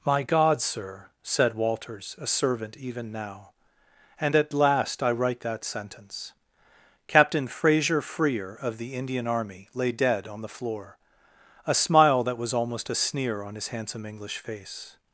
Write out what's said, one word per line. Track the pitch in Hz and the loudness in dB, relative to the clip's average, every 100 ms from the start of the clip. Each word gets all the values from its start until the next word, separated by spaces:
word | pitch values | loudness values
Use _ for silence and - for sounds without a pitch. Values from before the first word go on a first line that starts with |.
"My | - 143 | 2 0
God, | 131 160 156 139 | 2 4 4 4
sir!" | - 113 95 98 - _ | -2 -6 -10 -12 -18 _
said | - - 120 110 | -4 2 2 4
Walters, | 110 113 - 104 - - | 0 0 -6 -12 -12 -10
a | 139 | -4
servant | - 139 120 107 - | 0 0 0 -6 -8
even | 131 120 117 | -8 -8 -8
now. | 110 104 98 98 _ _ _ _ _ _ - | -8 -8 -10 -18 _ _ _ _ _ _ -4
And | 147 151 | 2 4
at | 151 | 4
last | 143 143 139 - - | 4 4 4 0 0
I | 127 | 0
write | 120 127 120 | 2 0 -2
that | 117 113 | -6 -6
sentence: | - 113 104 - 101 - - _ _ _ _ _ _ _ - | -6 -8 -10 -16 -16 -14 -14 _ _ _ _ _ _ _ 4
Captain | 151 147 156 127 | 6 6 2 -4
Fraser | - 160 156 147 156 | 2 4 4 2 -2
Freer | - - 156 117 95 110 | -4 0 0 0 -6 -6
of | 127 113 | -6 -6
the | 117 131 | -8 -6
Indian | 131 131 117 | -4 -4 0
Army | 117 107 92 98 | -2 -4 -10 -12
lay | 123 127 | -2 -2
dead | 117 131 107 95 | 2 2 2 -2
on | 104 | -10
the | 110 | -12
floor, | - 120 107 95 - _ _ _ _ _ - - | -8 -6 -6 -10 -20 _ _ _ _ _ -10 -2
a | |
smile | 139 - 160 151 131 | 0 6 8 8 6
that | 120 120 | 2 -2
was | 117 | -2
almost | 120 120 117 - | -2 -2 -4 -4
a | 117 | -4
sneer | - 143 127 104 | -2 -2 -2 -4
on | 101 107 | -6 -10
his | - | -8
handsome | 117 107 113 107 | -8 -8 -10 -10
English | 107 104 - | -10 -10 -10
face! | - 107 92 - - - _ | -8 -10 -12 -16 -16 -20 _